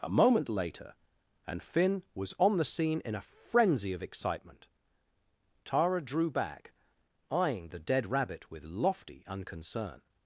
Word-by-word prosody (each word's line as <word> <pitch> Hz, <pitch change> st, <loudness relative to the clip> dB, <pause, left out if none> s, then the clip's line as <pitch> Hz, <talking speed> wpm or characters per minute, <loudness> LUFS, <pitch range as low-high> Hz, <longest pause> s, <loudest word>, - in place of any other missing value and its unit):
A -, -, -4 dB
moment 240 Hz, -, +6 dB
later 95 Hz, -7 st, -4 dB, 0.5 s
and 85 Hz, -, -6 dB
Finn 185 Hz, +3 st, +2 dB
was 95 Hz, 0 st, -1 dB
on 195 Hz, +2 st, +6 dB
the 160 Hz, -, +3 dB
scene 160 Hz, +1 st, +2 dB
in 110 Hz, -, -5 dB
a 105 Hz, -, -4 dB
frenzy 155 Hz, -, +2 dB
of 90 Hz, -, -7 dB
excitement. -, -, -6 dB, 1.0 s
Tara 180 Hz, +2 st, +2 dB
drew 160 Hz, +4 st, 0 dB
back, -, -, -4 dB, 0.6 s
eyeing 135 Hz, -, 0 dB
the -, -, -10 dB
dead 130 Hz, +10 st, 0 dB
rabbit 135 Hz, 0 st, -2 dB
with 80 Hz, -2 st, -13 dB
lofty 115 Hz, -, -2 dB
unconcern. 90 Hz, -4 st, -7 dB
135 Hz, 140 wpm, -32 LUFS, -, 1.0 s, moment